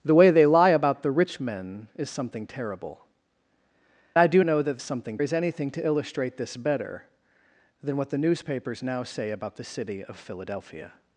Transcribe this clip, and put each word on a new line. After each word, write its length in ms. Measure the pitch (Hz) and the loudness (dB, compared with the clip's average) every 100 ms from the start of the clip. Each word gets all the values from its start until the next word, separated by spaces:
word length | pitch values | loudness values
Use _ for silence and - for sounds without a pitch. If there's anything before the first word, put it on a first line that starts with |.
The 120 | 143 | 6
way 160 | 156 185 | 8 8
they 140 | 165 | 8
lie 240 | 147 165 185 | 8 8 6
about 340 | 156 143 135 | 6 2 0
the 80 | 147 | 0
rich 280 | 139 175 - | 0 0 -2
men 480 | 123 101 92 98 110 | -6 -6 -8 -12 -14
is 140 | - 143 | -10 -8
something 380 | - 123 113 107 | -6 -8 -8 -12
terrible, 580 | 143 113 92 80 - _ _ _ _ _ _ _ _ _ _ _ 165 | -8 -8 -8 -12 -14 _ _ _ _ _ _ _ _ _ _ _ 4
I 80 | 170 | 6
do 160 | 180 | 4
know 160 | 165 151 | 4 2
that 180 | 147 127 | 0 -6
something 380 | - 131 113 107 | -8 -8 -8 -6
is 120 | 143 | -2
anything 380 | 165 170 156 139 | -2 -4 -4 -6
to 140 | 160 | -4
illustrate 520 | 160 151 - - 127 - | -2 -2 -4 -6 -6 -6
this 200 | 117 123 | -10 -6
better 480 | 131 135 98 90 _ _ _ _ _ _ _ _ | -4 -4 -6 -12 _ _ _ _ _ _ _ _
than 140 | 139 139 | -6 -4
what 120 | 139 | -4
the 80 | 139 | -2
newspapers 640 | 160 165 - 131 123 117 | 0 0 -2 -6 -6 -8
now 220 | 127 127 | -6 -6
say 280 | 123 - 110 | -6 -6 -6
about 260 | 104 104 - | -6 -8 -10
the 60 | |
city 400 | 117 - 110 98 | -12 -10 -8 -10
of 120 | - 95 | -12 -16
Philadelphia. 760 | - 92 92 98 - 82 101 _ _ | -14 -12 -8 -10 -10 -18 -18 _ _